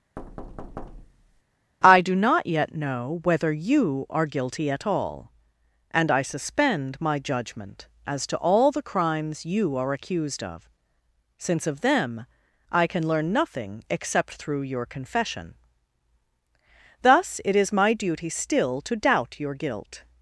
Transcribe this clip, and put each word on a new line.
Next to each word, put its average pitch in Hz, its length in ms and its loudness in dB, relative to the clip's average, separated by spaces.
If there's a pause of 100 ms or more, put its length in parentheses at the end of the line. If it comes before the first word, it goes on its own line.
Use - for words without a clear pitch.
(1800)
I 185 160 12
do 180 140 0
not 240 320 2
yet 156 260 0
know 139 520 -4
whether 165 280 2
you 160 560 2
are 160 180 0
guilty 139 440 -4
at 139 160 -4
all, 92 460 -2 (580)
and 160 220 2
I 135 100 4
suspend 147 760 0
my 151 180 0
judgment 117 680 -8 (180)
as 139 220 -4
to - 80 -2
all 226 340 4
the 294 160 -6
crimes 156 580 -2
you 170 300 -2
are 131 180 -2
accused 147 520 -4
of, 85 260 -12 (680)
since 165 300 -2
of 143 140 -4
them 135 440 0 (460)
I 170 160 4
can 165 220 -2
learn 160 240 0
nothing 123 580 -4
except - 440 -2
through 143 280 -4
your 131 240 -4
confession. 127 680 -6 (1500)
Thus 269 420 6
it 196 120 2
is 202 160 2
my 208 220 4
duty 170 340 -4
still 147 540 -2
to - 120 -4
doubt 214 460 0
your 143 140 -6
guilt. 127 500 -8 (160)